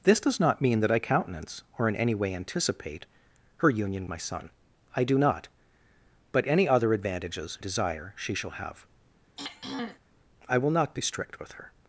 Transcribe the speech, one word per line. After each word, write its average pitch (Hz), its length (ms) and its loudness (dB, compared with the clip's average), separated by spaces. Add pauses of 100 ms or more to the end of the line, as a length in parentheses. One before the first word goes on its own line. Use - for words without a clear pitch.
This 214 160 6
does - 200 0
not 143 220 4
mean 123 180 4
that 107 120 4
I 113 80 4
countenance 92 640 -2 (140)
or 113 100 2
in 107 80 2
any 117 200 2
way 98 180 0
anticipate - 720 -4 (520)
her 165 120 6
union 98 380 0
my 85 80 -6
son. - 340 -8 (460)
I 127 80 2
do 135 140 2
not; 131 300 2 (840)
but 131 160 2
any 165 200 4
other 113 240 4
advantages 92 680 -4
desire, 92 580 -4
she - 180 -6
shall - 180 -6
have. 78 340 -12 (1600)
I 127 100 4
will 143 120 2
not 160 240 0
be 139 60 -6
strict - 380 -6
with - 140 -14
her." - 220 -18 (140)